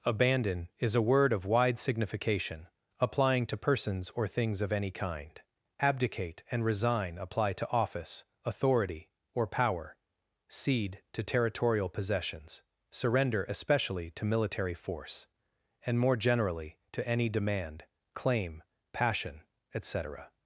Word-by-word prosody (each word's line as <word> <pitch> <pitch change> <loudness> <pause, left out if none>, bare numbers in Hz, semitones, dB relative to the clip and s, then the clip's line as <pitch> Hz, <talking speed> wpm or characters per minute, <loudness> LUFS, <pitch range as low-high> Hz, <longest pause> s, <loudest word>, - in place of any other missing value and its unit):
Abandon 115 -7 +2
is 120 -2 +3
a 120 - +6
word 135 +4 +6
of 100 -5 0
wide 120 +3 +4
signification, 105 - -1 0.3
applying 130 0 +3
to 110 - -4
persons 105 -7 0
or 115 -3 0
things 110 -2 -1
of 105 -1 -1
any 100 -2 0
kind; 80 -5 -7 0.4
abdicate 125 -11 0
and 120 -3 -1
resign 105 -5 +1
apply 100 +2 -1
to - - -4
office, - - -1 0.2
authority, 105 -12 +1 0.2
or - - +2
power; - - -1 0.5
cede 105 -8 0
to - - -3
territorial 115 -2 +2
possessions; 90 -5 -3 0.3
surrender 125 -4 +2
especially 100 - +1
to 90 - -6
military 105 -4 0
force, 85 - -6 0.6
and 120 -1 +1
more 130 +1 +5
generally 100 -10 0
to - - -4
any 120 0 +2
demand, 100 -7 -2 0.3
claim, 95 -11 -1 0.3
passion, 75 +2 0 0.3
et - - -5
cetera. - - -3
110 Hz, 125 wpm, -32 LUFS, 95-120 Hz, 0.6 s, a